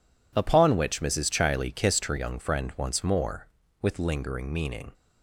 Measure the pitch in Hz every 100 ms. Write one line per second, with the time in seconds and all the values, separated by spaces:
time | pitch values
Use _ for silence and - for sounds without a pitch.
0 | _ _ _ 104 - 156 165 98 73 -
1 | 73 - 73 - 80 65 64 - 101 -
2 | - 71 60 62 - 73 65 - 65 -
3 | 87 98 58 - - _ _ _ 101 -
4 | 85 73 67 64 65 82 73 58 - -
5 | _ _